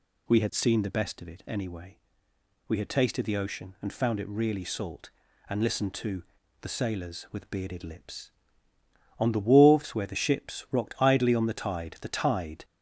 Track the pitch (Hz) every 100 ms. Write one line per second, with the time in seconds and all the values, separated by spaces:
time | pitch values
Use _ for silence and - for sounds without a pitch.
0 | _ _ _ 117 104 - 123 113 101 107
1 | 104 - 85 87 - 110 92 85 92 -
2 | _ _ _ _ _ _ _ 104 98 -
3 | 127 - 107 104 98 - 95 - 104 -
4 | 123 104 98 104 113 101 90 - 95 73
5 | - _ _ _ - 104 110 - 101 -
6 | 113 92 - _ _ _ - - 120 104
7 | 87 85 - 104 - 98 92 90 85 80
8 | - - - _ _ _ _ _ _ _
9 | _ - 117 110 101 135 147 151 - 117
10 | 98 95 - 143 - - - 127 - -
11 | 135 135 123 117 113 - 104 87 82 -
12 | - - 151 104 82 78 - _